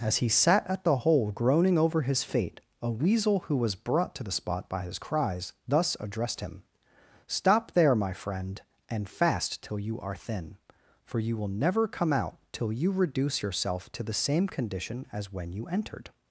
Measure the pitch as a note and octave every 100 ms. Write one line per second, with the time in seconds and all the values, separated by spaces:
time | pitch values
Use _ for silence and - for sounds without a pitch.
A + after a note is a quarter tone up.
0 | A2+ - A#2+ - - G3+ - F#3 E3+ C3
1 | D#3 D3+ G#2 G2+ A#2+ D#3 F#3 E3+ D#3+ E3
2 | B2+ C3+ - B2+ F2 - _ _ A#2+ A2
3 | E3 A3+ G#3+ G3+ - C#3 A#2 F#2+ - D3
4 | F3+ - G#2+ - - F2+ - F#2 F2+ F2+
5 | - D#3 A#2+ F2+ F2+ _ - D3 F3 -
6 | A2 A2 A#2 - E2 E2+ _ _ _ _
7 | _ - - - F#3 A3 - F3 D#3 A#2
8 | G2 F2+ - F#2+ F#2+ F#2+ - _ _ A2+
9 | G2+ - E3+ F#2 - - - G#2 G#2 A2
10 | G2 G2 - G#2 D#2+ G2 - _ _ _
11 | _ A#2 A2 A2 G#2 G2 D3+ G#3 A3 -
12 | E3 C#3 E2 - _ - A2 A2+ F3 F#3
13 | F3 C3+ C#3 - G2+ F#2 G2 F#2 - -
14 | A2 A2+ - D3+ F#3+ - A2+ F#2+ - A#2+
15 | B2+ G#2 G2 G2 F2 F#2+ C#3 F#3 G#3+ -
16 | - _ _